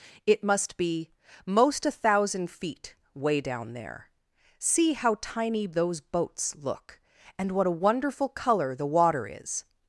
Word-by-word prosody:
It 215 0 +4
must 200 0 +1
be 165 -2 -3 0.3
'most 245 +11 +4
a 300 - +2
thousand 205 -6 +2
feet 170 -3 -10 0.2
'way 145 +1 0
down 120 -4 -7
there! 120 -2 -13 0.5
See 330 -2 +4
how 235 -6 +1
tiny 225 -2 -3
those 170 -2 -1
boats 170 +4 -3
look, - - -8 0.4
and 190 0 -3
what 195 0 +2
a - - +3
wonderful 250 - +1
color 225 - 0
the 145 +3 -4
water 165 +1 +3
is! - - -6
190 Hz, 145 wpm, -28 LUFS, 165-225 Hz, 0.5 s, It